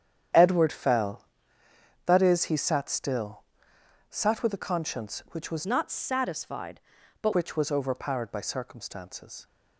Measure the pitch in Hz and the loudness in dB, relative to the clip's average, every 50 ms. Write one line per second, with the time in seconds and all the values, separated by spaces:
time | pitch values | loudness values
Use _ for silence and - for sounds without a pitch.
0 | _ _ _ _ _ _ - 160 175 175 180 175 160 151 - - - 139 123 117 | _ _ _ _ _ _ 8 8 8 8 8 4 4 2 2 -2 2 2 4 4
1 | 107 101 101 - _ _ _ _ _ _ _ _ _ _ _ _ _ _ _ _ | 2 0 -4 -10 _ _ _ _ _ _ _ _ _ _ _ _ _ _ _ _
2 | _ - 180 185 190 185 180 170 - - 160 147 - - 165 143 - - - - | _ 4 4 6 6 4 4 2 2 -2 -2 -2 0 0 -2 -2 -2 -4 -8 -6
3 | - 143 131 120 107 104 104 - _ _ _ _ _ _ _ _ _ _ _ _ | -4 -2 -2 -2 -4 -6 -8 -16 _ _ _ _ _ _ _ _ _ _ _ _
4 | _ _ - - - 208 226 - - 220 202 185 - - 185 170 156 - - 127 | _ _ -10 -2 0 0 0 2 0 -2 -2 -2 -4 -2 -2 -2 -2 -4 -6 -6
5 | 110 107 - - - - - 165 - - 170 156 - 185 240 285 349 - - - | -6 -8 -10 -14 -14 -8 -8 -8 -6 -4 -6 -6 -2 -2 -2 -2 -2 -4 -8 -10
6 | - - 262 262 262 196 156 - - _ 139 120 95 85 90 - _ _ _ _ | -6 -4 -2 -2 -2 -4 -4 -8 -8 _ -8 -8 -8 -10 -12 -16 _ _ _ _
7 | - _ _ _ - 214 - 180 170 - - 156 147 - 147 143 131 135 127 - | -20 _ _ _ -4 0 0 0 -2 0 -2 -2 0 0 0 0 0 -2 -4 -4
8 | - - 135 123 117 104 - 104 - - - 135 123 _ - 117 - - - 98 | -4 -4 -2 -2 -4 -4 -6 -6 -6 -4 -6 -6 -8 _ -14 -14 -14 -12 -10 -12
9 | 90 92 - - - 117 - - - _ _ _ _ _ _ | -12 -12 -14 -18 -16 -16 -18 -18 -18 _ _ _ _ _ _